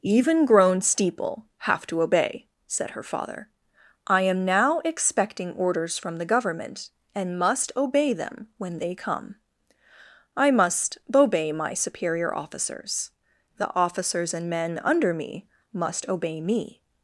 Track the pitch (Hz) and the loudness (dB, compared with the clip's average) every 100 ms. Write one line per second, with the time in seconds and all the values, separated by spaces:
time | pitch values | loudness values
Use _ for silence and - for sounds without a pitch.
0 | 196 220 277 330 277 208 185 185 - - | 4 4 4 2 6 8 8 4 0 2
1 | 190 - - 226 _ _ - - - 165 | 0 -2 -8 -8 _ _ -2 -2 -2 -2
2 | 165 175 - - _ _ _ - - - | 2 2 2 -6 _ _ _ -6 -6 -8
3 | - - - - - _ _ _ _ _ | -8 -8 -6 -10 -16 _ _ _ _ _
4 | - 190 190 185 185 190 254 330 330 320 | 0 2 4 0 2 2 4 2 -2 -2
5 | - - 202 - 180 - 180 175 165 - | 0 2 0 -4 -10 -2 0 0 -2 -6
6 | 180 165 170 233 233 165 - 196 - _ | -8 -8 0 0 0 -6 -10 -14 -18 _
7 | _ 208 180 180 180 262 - - 277 285 | _ -6 -4 0 2 2 -2 -2 2 2
8 | 294 185 - - 214 _ 185 170 175 180 | 2 -2 -6 -10 -18 _ -8 -4 -6 -6
9 | - - - 202 _ _ _ _ _ - | -4 -6 -6 -18 _ _ _ _ _ -20
10 | - - _ - 285 247 175 - - - | -20 -20 _ 2 4 6 4 2 -4 -8
11 | - 277 277 170 156 156 156 - - - | 2 6 6 4 0 -4 -4 -4 -6 -2
12 | 175 170 170 - 151 - - - - - | -2 0 -2 -4 -8 -6 -6 -6 -6 -6
13 | - _ _ _ _ _ 208 185 175 190 | -8 _ _ _ _ _ -2 0 0 0
14 | 180 175 170 170 170 170 165 165 - 339 | -4 -4 -4 -4 -4 -2 -2 -2 0 2
15 | 214 165 - 165 _ _ _ 180 170 180 | 2 0 -6 -10 _ _ _ -4 -4 -4
16 | - 185 165 160 165 226 - - _ _ | -4 -4 -4 -4 -2 -2 -2 -14 _ _